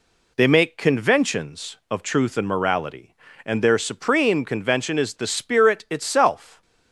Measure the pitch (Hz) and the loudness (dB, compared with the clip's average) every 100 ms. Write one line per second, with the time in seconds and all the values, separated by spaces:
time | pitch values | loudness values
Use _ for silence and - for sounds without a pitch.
0 | _ _ _ - 127 156 165 - 160 131 | _ _ _ 0 4 6 4 0 0 0
1 | 110 269 262 92 76 76 - - _ 104 | 2 2 2 -4 -8 -14 -18 -18 _ -8
2 | - 143 123 - 98 95 92 92 78 65 | -2 0 0 -2 -4 -2 0 -2 -4 -14
3 | - _ - - - 110 117 113 - 110 | -20 _ -20 -18 -6 0 2 2 -2 -6
4 | - 294 262 170 127 110 101 127 123 156 | -2 0 2 0 -2 -6 -2 -2 -2 -4
5 | 131 - 117 - - 233 220 208 - 156 | -4 -6 -8 -8 -2 2 2 0 -8 -10
6 | - 269 254 - - _ _ _ _ | -2 2 2 0 -18 _ _ _ _